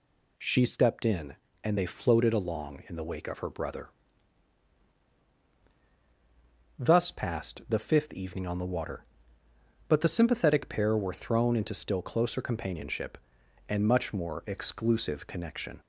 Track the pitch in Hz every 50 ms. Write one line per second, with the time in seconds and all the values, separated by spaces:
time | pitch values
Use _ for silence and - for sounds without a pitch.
0 | _ _ _ _ _ _ _ _ - - - 127 123 - - - 135 117 - -
1 | - 113 101 82 76 71 69 _ _ _ _ _ - 110 104 101 92 87 - -
2 | - 127 117 117 117 117 107 107 92 87 82 76 76 71 71 69 - - 87 80
3 | 80 82 82 76 - - - - - 82 80 - 78 71 - 69 - - _ _
4 | _ _ _ _ _ _ _ _ _ _ _ _ _ _ _ _ _ _ _ _
5 | _ _ _ _ _ _ _ _ _ _ _ _ _ _ _ _ _ _ _ _
6 | _ _ _ _ _ _ _ _ _ _ _ _ _ _ _ - 127 135 170 180
7 | - - - - - 90 82 80 - - - - - - 110 104 - - 156 151
8 | - - - - 92 92 - 95 92 90 87 90 90 92 90 82 78 - - -
9 | - - _ _ _ - - _ _ _ _ _ _ _ _ _ - _ 156 151
10 | - - - - 233 226 254 - - 151 139 123 - - - - 104 107 110 110
11 | 98 92 87 - - - 113 113 120 120 120 113 101 - - - - - 101 92
12 | - - - 113 120 117 - - - - 120 110 - 95 90 80 73 71 - -
13 | 69 67 - - _ _ _ _ _ _ _ _ - - 104 104 104 107 123 131
14 | - - - 95 87 85 78 82 - - 95 - - - - - 113 117 117 110
15 | - - 76 71 - - - 90 85 76 - - - - - - _